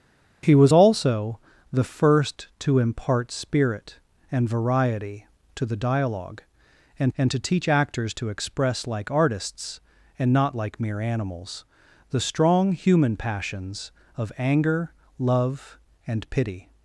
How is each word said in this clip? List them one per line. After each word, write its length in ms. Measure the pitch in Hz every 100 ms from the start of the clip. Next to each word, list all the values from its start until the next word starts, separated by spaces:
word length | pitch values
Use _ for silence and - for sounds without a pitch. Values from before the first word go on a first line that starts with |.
| _ _ _ _
He 100 | -
was 200 | 139 139
also 640 | 156 208 220 135 110 107 117 _ _ _
the 140 | 127
first 640 | 120 - 151 151 139 - - _
to 200 | - 131
impart 520 | 117 113 - 123 120
spirit 680 | - - 147 131 104 - - _ _ _
and 200 | 131 117
variety 760 | 117 117 127 127 107 101 101 _ _ _
to 100 | -
the 120 | 123 107
dialogue, 680 | 123 135 135 101 92 107 _ _ _ _ _ _
and 140 | 156 -
and 140 | 131
to 80 | 131
teach 280 | - 185 -
actors 460 | 143 143 - 113
to 140 | - 113
express 580 | 104 - - 131 120 -
like 240 | 107 101
artists, 680 | 143 160 101 - - - - _ _ _ -
and 160 | 127
not 200 | 131 139
like 240 | 117 107 -
mere 220 | 110 104
animals, 640 | 113 117 98 87 95 - _ _ _ _ _
the 100 | 131
strong 540 | - - 160 180 196
human 420 | 175 185 180 131 107
passions 760 | 120 101 - 98 92 101 - _ _ -
of 140 | 110 -
anger, 560 | 127 147 156 160 165 _ _ -
love, 600 | 123 127 127 139 - - _ _ -
and 220 | 110 -
pity. 420 | - 110 90 _ _